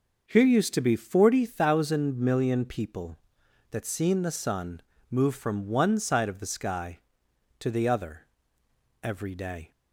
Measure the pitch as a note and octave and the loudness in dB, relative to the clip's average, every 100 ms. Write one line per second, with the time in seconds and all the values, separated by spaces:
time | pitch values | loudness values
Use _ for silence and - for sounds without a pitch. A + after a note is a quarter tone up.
0 | _ _ _ G#3+ B3+ A#3 F3 - B2 A2 | _ _ _ 6 6 4 2 0 2 0
1 | - F3+ G#3+ B3+ A#3 - D#3 D#3 D3 D3+ | 0 4 6 4 -2 0 2 2 2 -2
2 | D3 B2+ B2 B2+ C3 B2+ B2 - G#2+ G2 | -2 0 0 2 2 0 -2 -6 -6 -6
3 | E2+ E2 _ _ _ _ _ A2 - - | -10 -14 _ _ _ _ _ -10 -8 -2
4 | E3 F#3+ F3 - - G2 F2 F2 _ _ | 0 0 -2 -4 -4 -4 -6 -12 _ _
5 | _ B2 C#3 C3 A#2 G#2 G2 A#2 F3+ A3 | _ 0 0 0 -4 -4 -2 0 2 0
6 | - B2+ G#2+ F#2 G2 - G#2 F#2 F2 F2 | 0 0 0 -4 -10 -6 -4 -4 -8 -14
7 | _ _ _ _ _ _ B2+ A2+ A#2 A#2+ | _ _ _ _ _ _ -4 0 0 0
8 | E2+ D2+ _ _ _ _ _ _ _ _ | -4 -16 _ _ _ _ _ _ _ _
9 | A#2+ F#2+ G2+ F2+ F#2 F2 E2 _ _ | -8 -6 -8 -6 -8 -8 -14 _ _